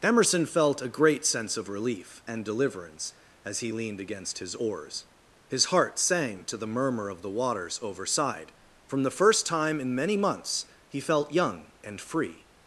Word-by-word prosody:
Emerson 190 -7 +6
felt 150 -4 +3
a 125 - -4
great 150 +5 +4
sense 115 - +2
of 100 - -6
relief 110 +4 -5
and 115 -1 -6
deliverance 95 - -3 0.3
as - - -3
he 120 -2 -4
leaned 110 -2 -5
against 95 -2 -6
his 90 - -7
oars. 115 -2 -5 0.4
His 130 -2 +5
heart 180 -2 +3
sang 130 - +2
to 115 - -4
the 110 0 -7
murmur 120 -3 -1
of 90 -3 -12
the 100 - -8
waters 120 +4 -2
overside; - - -1 0.3
from 135 0 -1
the 130 - +2
first 220 +8 +6
time 155 -2 +1
in 130 -1 -2
many 205 +10 +1
months 195 -2 0 0.2
he 140 - -6
felt 150 0 +1
young 150 - 0
and - - -11
free. - - -5
125 Hz, 175 wpm, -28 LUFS, 105-155 Hz, 0.4 s, Emerson